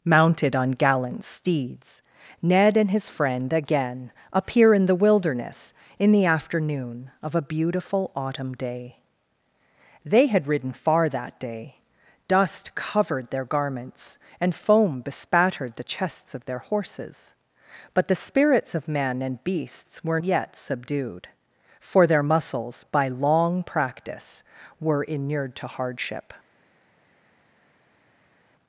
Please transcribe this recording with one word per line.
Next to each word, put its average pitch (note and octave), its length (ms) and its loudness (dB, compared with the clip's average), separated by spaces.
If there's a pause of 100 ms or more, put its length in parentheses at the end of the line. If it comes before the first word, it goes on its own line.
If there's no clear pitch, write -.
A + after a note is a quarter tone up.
Mounted D#3+ 520 4
on C3 160 0
gallant C3 520 0
steeds, C3 760 -6 (400)
Ned F#3+ 340 4
and G#3+ 140 4
his G3+ 180 0
friend C3 460 -2
again B2+ 580 -2 (220)
appear A3 400 4
in F#3+ 140 4
the F#3 80 4
wilderness F3 800 0 (240)
in G#3 120 4
the G3+ 140 6
afternoon C#3+ 880 -2 (100)
of C3 140 -6
a E3+ 60 2
beautiful E3+ 760 -2
autumn C3 380 -6
day. B2 420 -8 (1080)
They G#3+ 220 4
had G3 220 0
ridden C3 240 -2
far E3 380 2
that B2 300 -8
day. A#2 360 -10 (520)
Dust - 460 0
covered D3+ 560 -2
their C3 160 -4
garments, C3+ 720 -4 (220)
and F3+ 160 0
foam G3+ 460 4
bespattered D3 760 0
the C3 80 -10
chests - 500 -8
of B2 120 -12
their B2+ 140 -6
horses, - 760 -8 (580)
but F3+ 140 2
the F#3+ 80 2
spirits - 580 2
of D#3 140 -4
men C3+ 340 -2
and C3 220 -6
beasts - 600 -6
were D#3+ 180 0
yet E3+ 320 -2
subdued, B2 720 -8 (520)
for F#3 260 4
their D3+ 180 4
muscles, C#3+ 680 -2
by C#3+ 160 2
long D#3+ 540 0
practice, - 840 -6 (340)
were D3+ 240 0
inured C#3 540 -4
to - 100 -10
hardship. B2 680 -8 (2250)